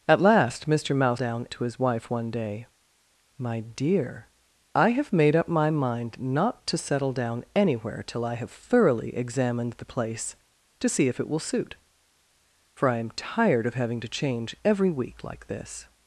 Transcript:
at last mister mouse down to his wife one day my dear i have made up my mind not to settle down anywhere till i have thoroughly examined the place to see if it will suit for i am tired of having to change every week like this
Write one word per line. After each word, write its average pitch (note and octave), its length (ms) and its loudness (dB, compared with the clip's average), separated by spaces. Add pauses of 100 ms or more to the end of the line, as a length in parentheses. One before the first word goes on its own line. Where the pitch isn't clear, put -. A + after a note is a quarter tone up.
at D3 140 6
last F3+ 460 4
mister D3+ 280 0
mouse B2+ 260 2
down A#2+ 380 -4
to - 120 -6
his A#2+ 140 -4
wife B2 320 0
one A#2 220 -4
day A2 360 -6 (720)
my A#2 220 -4
dear B2 680 -2 (460)
i E3 180 4
have C4+ 200 -2
made D3+ 240 6
up E3 140 2
my D#3 200 2
mind A#2+ 480 -2
not C#3+ 500 -2
to E3+ 100 -4
settle C#3 340 -2
down A#2+ 320 -4 (120)
anywhere A#2 480 0
till A#2 200 -6
i A#2+ 120 -4
have A#2 160 -10
thoroughly C3+ 640 2
examined A#2+ 580 -2
the - 180 -14
place A2+ 440 -6 (440)
to - 80 0
see D#3+ 200 2
if A#2+ 120 -2
it - 80 -4
will D#3 180 -4
suit - 300 -4 (1000)
for - 140 0
i A#2+ 100 2
am A2+ 140 -6
tired D#3 540 2
of A#2+ 80 0
having A#2+ 260 -2
to A2+ 80 -10
change A#2 560 -4
every G3 280 4
week - 320 -6
like - 240 -12
this - 400 -10 (180)